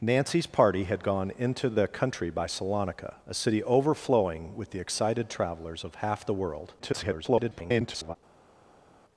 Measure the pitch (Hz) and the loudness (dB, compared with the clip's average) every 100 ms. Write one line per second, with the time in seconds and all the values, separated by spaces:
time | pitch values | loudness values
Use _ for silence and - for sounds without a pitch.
0 | 110 127 139 170 156 - 110 92 92 98 | 4 4 4 0 2 6 6 6 -2 -2
1 | 104 98 95 - 123 131 131 107 98 - | 0 0 -2 -2 -2 0 0 2 0 0
2 | 135 - 85 82 85 - 95 104 95 - | -2 -2 -4 -2 -4 -4 -2 0 -2 -6
3 | - - - 95 123 107 110 127 143 156 | -12 -14 -10 -2 0 2 4 4 4 0
4 | - 120 92 80 82 101 - 95 87 - | 4 4 4 -2 -8 -10 -8 -8 -6 0
5 | 110 117 110 - 92 82 82 82 87 - | 0 0 -4 -4 -4 -4 -10 -10 -12 -6
6 | 107 107 - 98 92 73 92 - - - | -4 -4 -2 -2 -2 -4 -12 -14 -6 -4
7 | 104 80 - 117 113 - 87 117 95 - | -2 -4 2 2 2 -4 0 2 2 -6
8 | 82 82 _ - _ _ _ - _ - | -10 -12 _ -20 _ _ _ -20 _ -20
9 | _ | _